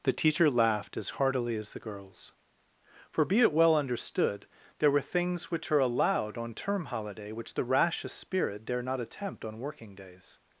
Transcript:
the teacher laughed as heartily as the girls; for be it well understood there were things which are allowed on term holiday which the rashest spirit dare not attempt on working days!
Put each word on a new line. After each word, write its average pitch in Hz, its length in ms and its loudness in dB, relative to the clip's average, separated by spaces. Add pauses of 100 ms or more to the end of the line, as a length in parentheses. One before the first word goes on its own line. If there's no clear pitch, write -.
the 131 100 2
teacher 156 360 4
laughed 113 480 2
as 104 140 -4
heartily 127 440 0
as 107 180 -6
the 117 60 -8
girls; 98 540 -10 (760)
for - 140 0
be 165 160 4
it 208 140 6
well 160 220 6
understood 127 720 0 (340)
there 147 120 6
were 143 100 4
things 175 480 -2
which - 220 -4
are 151 80 4
allowed 127 580 0
on 117 160 -6
term 190 320 -2
holiday 107 460 -6
which 113 220 -6
the 139 100 0
rashest 135 540 0
spirit 113 480 -2
dare 123 180 -2
not 127 160 -2
attempt 123 460 -6
on 110 140 -6
working 117 360 -10
days! 92 460 -16 (180)